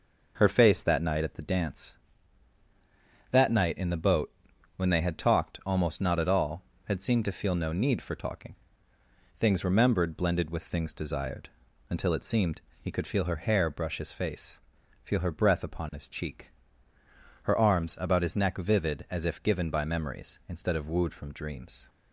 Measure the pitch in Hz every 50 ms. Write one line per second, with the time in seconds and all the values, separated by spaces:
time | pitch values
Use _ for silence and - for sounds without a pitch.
0 | _ _ _ _ _ _ _ - 107 98 - - 120 107 95 - - 87 78 69
1 | 82 80 78 78 78 76 _ - - - 92 92 85 76 - - - - - _
2 | _ _ _ _ _ _ _ _ _ _ _ _ _ _ _ _ _ _ _ _
3 | _ _ _ _ _ _ - 127 131 - 117 107 90 85 - - 92 87 87 82
4 | 85 101 90 78 71 - _ _ _ _ _ _ _ _ _ - 95 90 90 82
5 | 82 90 85 - - 120 110 87 80 - - - - 98 95 92 90 82 - -
6 | 95 92 87 82 80 85 95 92 78 73 78 92 _ _ _ _ _ - 104 90
7 | - - 123 117 107 101 92 - - 98 90 87 82 80 80 90 117 143 123 -
8 | - - - - - - - _ - - - _ _ _ _ _ _ _ _ _
9 | _ _ _ _ _ _ _ _ 113 107 98 90 - 92 92 107 120 127 113 92
10 | 85 82 80 - 90 87 87 85 85 78 82 82 - - - 85 82 78 - -
11 | 78 73 76 67 69 67 - - - - _ _ _ _ _ _ _ _ - 82
12 | - 90 82 71 - - - 113 95 82 78 - _ _ - - - 92 - -
13 | - - - 101 87 87 82 80 - 113 107 98 87 80 71 - 82 80 - -
14 | - - - - 92 80 71 - - - - - _ _ _ _ _ _ _ _
15 | _ - 104 92 87 90 78 - 110 104 90 - - - - - 82 78 - 71
16 | - - - - 90 76 - - - - _ _ _ _ _ _ _ _ _ _
17 | _ _ - - - - - - _ - 104 - 113 107 95 87 82 82 - -
18 | 90 85 92 90 87 82 - 101 98 92 - - 85 98 107 98 80 78 73 71
19 | - _ 92 87 80 85 - - _ 104 101 85 87 80 76 76 76 78 82 82
20 | 78 71 53 - - - - - _ - 87 - - 92 82 80 73 76 82 90
21 | 87 80 - - 78 71 71 - 80 76 73 62 62 - - - - - _ _
22 | _ _